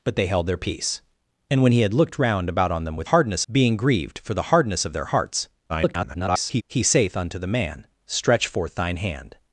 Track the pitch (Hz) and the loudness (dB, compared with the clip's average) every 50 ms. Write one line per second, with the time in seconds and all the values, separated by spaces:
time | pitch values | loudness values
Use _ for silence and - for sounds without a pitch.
0 | _ 127 113 - 98 87 98 90 85 90 90 87 - - - - - - - - | _ -2 -2 0 0 2 0 0 2 0 -2 -2 -4 -6 -6 -4 -6 -6 -6 -8
1 | _ _ _ _ _ _ _ _ _ _ 139 135 131 123 117 120 113 98 104 135 | _ _ _ _ _ _ _ _ _ _ 2 4 4 4 4 4 4 4 4 2
2 | 175 - - - 135 117 107 95 87 87 85 98 92 87 85 82 82 80 78 80 | 2 2 2 -2 0 0 2 0 -2 -2 0 0 2 2 0 -2 -2 -4 -6 -6
3 | 82 - - 170 151 110 92 - - - 110 139 131 120 113 104 120 147 131 90 | 0 2 4 4 4 2 -2 -4 -4 0 2 4 4 4 2 2 2 2 2 2
4 | 71 - - - - - 104 90 85 - 160 170 151 110 90 80 - 82 73 80 | 0 -4 -10 -14 -8 -4 -4 -4 2 4 4 4 4 2 -2 -4 -4 -4 -4 -4
5 | 69 - - 120 71 - - - - _ _ _ _ _ 82 80 82 - - 87 | -4 0 0 0 0 0 -4 -8 -8 _ _ _ _ _ -2 0 0 0 -2 -4
6 | 90 - - 87 90 98 101 - - - - 120 - _ - 127 107 - - 143 | -6 -6 -6 -4 -2 -2 0 -2 -2 -2 -4 -4 -4 _ -2 0 0 2 4 4
7 | 110 90 - 95 90 85 - 92 90 90 107 127 101 76 76 73 - _ _ _ | 2 2 0 -4 -4 -4 -6 -6 -4 -2 -2 -2 -2 -4 -6 -12 -16 _ _ _
8 | _ - - - - - 120 113 - - - 104 85 78 - - 90 87 87 80 | _ -8 -8 -2 2 2 2 2 2 -2 -2 -4 -4 -4 -4 -4 -2 -2 -2 -4
9 | 101 98 78 67 65 - - _ _ _ | -4 -6 -6 -8 -14 -18 -20 _ _ _